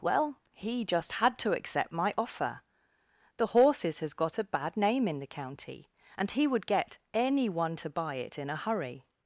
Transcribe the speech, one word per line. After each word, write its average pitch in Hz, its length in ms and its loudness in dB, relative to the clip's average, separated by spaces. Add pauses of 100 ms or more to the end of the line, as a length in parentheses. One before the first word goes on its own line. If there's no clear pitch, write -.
Well, 262 380 0 (120)
he 233 320 -4
just 170 300 -2
had 240 260 2
to 202 140 2
accept - 380 -2
my 170 260 0
offer! 127 440 -4 (760)
the - 100 2
horses 233 520 4
has 151 140 -6
got - 240 -2
a 220 60 -2
bad 151 340 -2
name 220 300 4
in 151 120 -2
the 139 80 -10
county, - 640 -10 (280)
and 196 120 0
he 294 160 2
would 254 220 0
get - 320 0 (140)
any 254 360 2
one 165 280 0
to 160 120 -6
buy 156 260 -2
it 123 220 -6
in 143 120 -6
a 151 60 -2
hurry. 147 500 -4 (200)